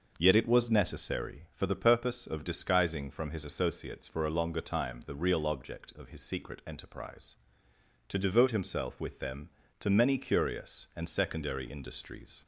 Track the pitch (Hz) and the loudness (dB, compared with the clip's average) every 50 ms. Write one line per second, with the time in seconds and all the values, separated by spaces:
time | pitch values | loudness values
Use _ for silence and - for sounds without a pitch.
0 | _ _ _ - 85 92 92 110 - 113 120 123 120 120 113 107 92 - - 73 | _ _ _ 6 6 8 8 8 6 6 4 4 4 6 4 4 4 2 0 0
1 | - - 69 62 58 57 - 71 - - _ - 98 87 95 - - 117 120 117 | 0 0 0 -2 -4 -6 -10 -14 -18 -20 _ -4 0 0 0 4 6 6 6 6
2 | - 127 - - - - 78 78 76 87 82 - - - 92 90 90 82 80 76 | 4 -2 -2 -2 -4 -4 -6 -4 -2 -2 -2 -2 0 2 4 4 4 2 0 -4
3 | 69 69 - - 78 76 80 78 76 73 - - 90 85 - - - 65 60 - | -6 -6 -6 -6 -6 -4 -4 -4 -4 -2 0 0 0 0 0 -2 -6 -8 -10 -10
4 | - - - 82 78 78 80 82 82 85 80 82 - - 85 80 69 64 60 60 | -10 -6 -4 -2 -2 0 0 0 -2 0 -2 -4 -4 -2 -4 -2 -2 -4 -6 -10
5 | - - 71 71 82 92 87 80 76 76 76 67 - - 60 - - - - 76 | -10 -10 -6 0 2 2 2 2 2 0 -2 -2 -6 -12 -12 -12 -12 -18 -14 -14
6 | 69 67 80 82 - - 95 85 - - - - _ - 78 - - - - - | -14 -12 -8 -6 -4 -4 -4 -4 -6 -8 -14 -12 _ -10 -10 -10 -12 -14 -10 -10
7 | - - - - - - - _ _ _ _ _ _ _ _ _ _ _ _ _ | -10 -10 -10 -12 -14 -14 -14 _ _ _ _ _ _ _ _ _ _ _ _ _
8 | _ _ - 98 95 95 92 117 127 123 117 101 90 - - 73 65 64 - - | _ _ -2 0 0 4 6 6 4 6 2 -2 -2 -2 -4 -4 -4 -4 -6 -6
9 | 82 - - - 71 65 65 71 76 - _ _ _ _ _ _ - 101 98 107 | -6 -6 -6 -6 -6 -6 -6 -8 -10 -14 _ _ _ _ _ _ 0 2 4 4
10 | 120 135 139 131 - - 101 87 78 69 60 55 - - - - - _ _ 85 | 4 4 2 -2 0 2 2 2 2 2 -2 -6 -6 -6 -6 -6 -6 _ _ -6
11 | 82 - - - 95 - - 82 85 73 65 67 65 62 73 73 65 62 - - | -2 0 0 0 0 0 -2 -4 -4 -2 -4 -4 -4 -6 -8 -8 -8 -6 -8 -8
12 | - - 58 55 58 - - - - | -8 -8 -12 -12 -12 -14 -14 -14 -14